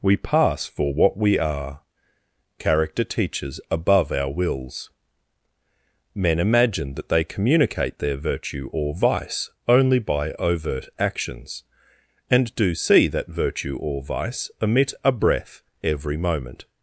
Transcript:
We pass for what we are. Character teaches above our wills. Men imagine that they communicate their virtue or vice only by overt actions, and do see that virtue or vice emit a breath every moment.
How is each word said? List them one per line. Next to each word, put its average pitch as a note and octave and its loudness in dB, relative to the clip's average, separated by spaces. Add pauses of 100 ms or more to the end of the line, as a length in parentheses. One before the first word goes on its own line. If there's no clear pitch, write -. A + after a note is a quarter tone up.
We G2 4
pass C3 0
for C#2+ -2
what F2 4
we G2+ 4
are. C#2+ -4 (760)
Character D#2 0
teaches - -4 (100)
above E2+ 2
our C#2 -2
wills. C#2+ -4 (1200)
Men E2+ 2
imagine G2 2
that D#2+ -8
they E2 2
communicate G#2+ 0
their C#2+ -2
virtue C#2 -6
or D2 -2
vice G#2+ -2 (180)
only C3 4
by D2 -2
overt D#2 -2 (100)
actions, - -6 (640)
and B2+ 2
do F#2 2
see D#3 4
that D2 -2
virtue D2 -4
or C#2+ -4
vice C#2+ -6 (100)
emit A#2 2 (100)
a C3+ 4
breath E2+ 0 (200)
every D2 -2
moment. D#2 -4 (180)